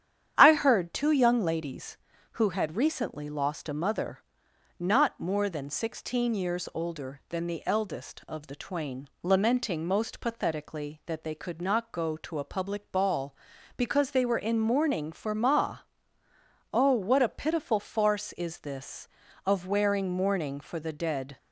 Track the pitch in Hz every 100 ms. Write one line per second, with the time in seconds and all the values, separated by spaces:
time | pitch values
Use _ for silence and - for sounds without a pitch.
0 | _ _ _ - 285 302 285 214 170 -
1 | 294 294 240 240 175 165 151 131 - -
2 | _ _ _ - 214 170 156 170 311 -
3 | 220 - 147 147 143 147 - 147 180 196
4 | 131 - _ _ _ _ _ _ 175 226
5 | 294 - 165 202 202 165 139 - 226 -
6 | - 247 240 214 180 175 - - 170 160
7 | 131 143 _ 165 170 170 - 214 208 156
8 | - - - 156 147 151 - 180 147 127
9 | 139 _ 175 190 214 247 - 160 165 196
10 | 226 - 240 226 180 156 - 156 147 151
11 | - 160 160 156 - 160 180 220 226 -
12 | 165 156 - 156 143 196 185 202 _ 185
13 | 196 151 139 _ - - - - 240 285
14 | 269 262 247 233 220 226 220 262 311 190
15 | 151 - 214 214 240 285 113 113 _ _
16 | _ _ _ _ _ _ _ 220 277 247
17 | 185 269 240 - 302 320 - 208 - -
18 | 208 202 - - 170 - 147 135 - -
19 | - _ - - - 196 180 202 208 202
20 | 190 180 196 196 147 139 - 165 156 151
21 | 165 143 135 - _